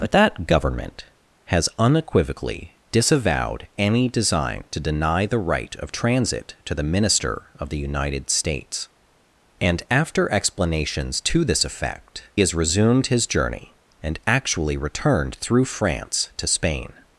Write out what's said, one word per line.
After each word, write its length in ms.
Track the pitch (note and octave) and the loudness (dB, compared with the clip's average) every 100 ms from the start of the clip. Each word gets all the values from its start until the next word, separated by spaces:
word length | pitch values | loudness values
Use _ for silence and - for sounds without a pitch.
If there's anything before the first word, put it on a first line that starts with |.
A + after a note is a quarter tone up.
But 120 | G#2+ | 4
that 340 | F#3 G#3+ - D#2+ | 4 4 2 2
Government 580 | D#2+ C2+ B1 - - - _ _ _ - | 2 2 -4 -8 -14 -20 _ _ _ -2
has 160 | F2 - - | 0 0 0
unequivocally 920 | A#2 D#3 D#3 F#2+ C#2+ - A#2 F#2+ - _ _ | 2 2 4 2 2 -4 -6 -8 -14 _ _
disavowed 760 | A2+ - D3+ G#2 C2+ A1+ A1+ - - | 0 4 2 2 0 -2 -6 -12 -2
any 320 | G2+ A#2 B2 | 2 2 2
design 540 | A#2+ G#2 F2 B1+ G1+ - | 0 0 0 -2 -6 -8
to 80 | - | -6
deny 480 | D#2 D2+ D#2 E2+ G#2 | -2 0 2 2 0
the 100 | A#2+ | 0
right 380 | E2+ C#2+ G#1+ | 0 -2 -2
of 160 | - D2+ | -12 -10
transit 640 | - A#2 B2+ A2+ A1+ - - | -2 0 2 0 -4 -8 -18
to 80 | - | -8
the 160 | D#2+ D2+ | -4 0
minister 640 | F#2 G#2 - B1+ G#1 - - | 2 2 2 0 -6 -10 -12
of 100 | C#2+ | -8
the 80 | D2 | -6
United 540 | C#2 C#2+ C#2+ C#2 C2 | -4 -2 -2 -4 -2
States, 580 | - E2+ C#2+ - - - _ _ _ _ _ _ _ | -2 -2 -4 -6 -12 -12 _ _ _ _ _ _ _
and 240 | F#2+ F2 - | 0 0 0
after 360 | B2+ D#3+ - F3 | 0 2 0 0
explanations 920 | G2+ - - F2 D#2+ D2 - C2 - | 0 -2 -2 0 0 -2 -4 -4 -4
to 240 | - E3 | 0 2
this 180 | D3 D#2 | 2 0
effect 680 | C2 - C2+ - - - - - | -2 -4 -8 -8 -16 -18 -4 2
has 140 | F2+ | 2
resumed 520 | E2+ D#2 F#2+ A2 B2+ C3 | 2 2 4 4 4 2
his 200 | A#2+ - | 0 0
journey 480 | E2+ B1 A1+ - _ _ _ | 0 0 -4 -12 _ _ _
and 180 | D#2 D#2+ - | -6 -4 0
actually 500 | C3 - - D2+ C#2+ | 0 0 -2 -2 -2
returned 600 | D2 - D#3 G#2 C2+ - | -4 -2 2 2 0 -6
through 280 | - A#2+ | 2 2
France 640 | C3 - G2 C2+ - - - - | 2 0 -2 -2 -4 -6 -6 -6
to 100 | - | -4
Spain. 460 | - F2+ C#2 - - _ | -2 0 -2 -8 -16 _